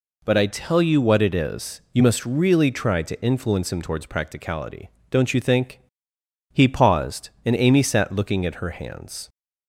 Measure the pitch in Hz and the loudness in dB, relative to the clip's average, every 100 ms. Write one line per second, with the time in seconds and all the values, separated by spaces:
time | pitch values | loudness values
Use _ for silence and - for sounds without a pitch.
0 | _ _ - 104 101 - - 170 170 151 | _ _ 0 2 0 -4 -2 0 4 2
1 | 113 107 104 87 71 50 - - _ - | 4 4 2 0 -4 -6 -12 -16 _ 2
2 | 120 - 120 139 185 170 143 - 120 87 | 4 2 -4 -2 2 2 0 -2 -2 -2
3 | 78 - 117 127 117 98 87 90 80 80 | -4 -4 -2 -2 0 -2 -2 -6 -6 -8
4 | - - 76 76 - 80 62 - - _ | -6 -8 -8 -10 -8 -8 -10 -14 -20 _
5 | _ 131 127 127 123 123 127 - _ _ | _ 0 2 0 0 0 -2 -12 _ _
6 | _ _ _ _ _ - 135 135 120 82 | _ _ _ _ _ 4 4 6 4 4
7 | 67 - - _ 113 117 123 139 131 113 | -2 -10 -16 _ -2 2 4 4 4 0
8 | 95 98 101 98 90 - 87 - 60 - | 0 -2 -2 -2 -2 -4 -10 -8 -14 -14
9 | - - - _ _ _ | -16 -16 -16 _ _ _